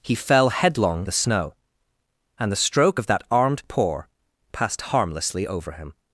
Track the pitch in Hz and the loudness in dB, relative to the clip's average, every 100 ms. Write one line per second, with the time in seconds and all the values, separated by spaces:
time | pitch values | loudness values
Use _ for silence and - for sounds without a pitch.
0 | - 120 - 135 131 - 180 143 98 82 | -2 -4 4 4 4 2 0 2 0 0
1 | 98 - 123 104 73 _ _ _ _ _ | -4 -2 0 0 -2 _ _ _ _ _
2 | _ _ _ _ 107 98 - 143 165 185 | _ _ _ _ -4 -2 0 4 2 2
3 | 107 101 - 120 131 143 _ - 95 73 | -2 -2 2 2 2 0 _ 0 0 -2
4 | - _ _ _ _ - 113 - - 135 | -10 _ _ _ _ -4 -4 -4 -2 0
5 | 92 78 - 90 101 92 78 80 73 - | 0 -2 -4 -4 -4 -6 -8 -12 -16 -16
6 | _ | _